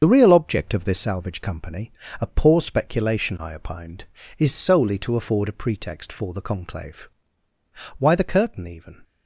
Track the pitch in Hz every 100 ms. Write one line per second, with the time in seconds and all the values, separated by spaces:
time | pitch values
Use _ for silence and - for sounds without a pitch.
0 | 165 269 226 175 - 78 - 98 98 92
1 | 117 92 87 - - 82 - 82 117 _
2 | - - - - 151 165 - - - 120
3 | 107 110 - 90 82 78 - 87 82 90
4 | - _ - - 151 - - 180 110 101
5 | - 117 - 107 104 - 123 104 - 80
6 | - - 95 87 - 98 90 82 78 -
7 | - _ _ _ _ _ _ - - -
8 | 135 156 - 190 226 - 85 82 - 82
9 | _ _